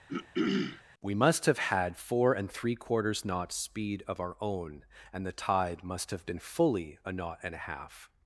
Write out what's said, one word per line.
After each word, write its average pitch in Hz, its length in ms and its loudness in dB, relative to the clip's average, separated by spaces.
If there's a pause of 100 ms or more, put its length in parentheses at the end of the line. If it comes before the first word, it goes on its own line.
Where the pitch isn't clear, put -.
(1000)
We 101 120 -2
must 131 320 6
have 147 140 6
had 90 380 2
four 123 360 4
and 98 180 0
three 120 240 0
quarters 110 500 0
knots' 90 300 -2
speed 101 520 -4
of 92 120 -4
our 90 220 -4
own, 87 440 -4 (280)
and 92 140 -4
the 90 60 -4
tide 90 500 0
must 90 280 -6
have 92 140 -6
been 87 140 -6
fully 98 680 0
a 95 80 -4
knot 87 300 -6
and 87 120 -6
a - 40 -10
half. - 520 -12 (140)